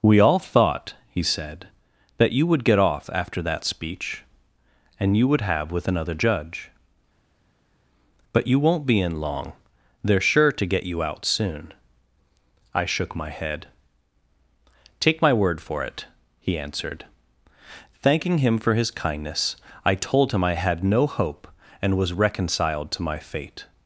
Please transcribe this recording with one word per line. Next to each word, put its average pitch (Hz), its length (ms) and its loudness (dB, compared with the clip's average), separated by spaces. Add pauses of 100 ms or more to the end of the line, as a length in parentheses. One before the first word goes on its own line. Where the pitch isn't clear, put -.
"We 107 160 8
all 139 200 6
thought," - 560 0 (140)
he - 120 -6
said," 78 460 -6 (520)
that 117 120 4
you 143 160 0
would 156 160 0
get 107 160 4
off 82 320 0
after 87 320 -4
that 80 220 -4
speech, - 580 -8 (760)
and 101 200 2
you 123 100 4
would 143 140 2
have 82 320 -4
with 87 160 -2
another 82 260 -2
judge. 82 560 -2 (1600)
But - 160 0
you 131 120 2
won't 151 260 0
be 117 160 2
in 85 180 -2
long. 76 340 -6 (500)
They're 101 180 2
sure 151 320 2
to 101 140 -4
get 87 160 -2
you 85 200 -4
out 76 220 -6
soon." 85 480 -4 (1000)
I 90 100 0
shook - 300 -4
my 76 160 -6
head." 76 380 -8 (1300)
Take 160 240 2
my 147 100 6
word 92 300 2
for 73 200 -6
it," - 220 -10 (360)
he 87 180 -2
answered. - 480 -10 (960)
Thanking 160 360 2
him 117 200 2
for 110 160 2
his 113 160 0
kindness, 76 680 -6 (260)
I 95 120 6
told 135 380 0
him 92 120 2
I 90 80 0
had 85 320 -2
no 113 220 2
hope, - 400 -4 (340)
and 95 160 0
was 90 160 0
reconciled 85 800 -2
to - 120 -6
my 78 140 -4
fate. - 480 -12 (220)